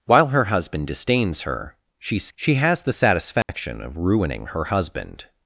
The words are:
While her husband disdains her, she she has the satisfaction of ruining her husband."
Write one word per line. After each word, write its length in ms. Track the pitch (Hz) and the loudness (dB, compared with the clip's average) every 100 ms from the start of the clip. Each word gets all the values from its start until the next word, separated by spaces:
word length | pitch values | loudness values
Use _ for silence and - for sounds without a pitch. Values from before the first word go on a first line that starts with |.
While 220 | - 123 147 | 6 6 6
her 180 | 139 | 2
husband 420 | 104 101 85 78 71 | 2 0 0 -4 -4
disdains 540 | 71 - 123 104 80 | -4 0 2 2 -2
her, 340 | - 58 55 _ _ _ | -4 -6 -8 _ _ _
she 180 | - 104 | -4 -4
she 380 | - - - | -4 -2 0
has 280 | 135 156 170 | 2 2 0
the 100 | - | 0
satisfaction 880 | 120 117 90 - - - - - 55 | 2 4 4 0 -2 -4 -6 -8 -8
of 160 | 58 76 | -10 -2
ruining 500 | 90 107 82 57 53 | 2 2 0 -4 -8
her 180 | 82 | -6
husband." 600 | 80 101 85 - - 90 - _ | -2 0 -2 -6 -12 -16 -20 _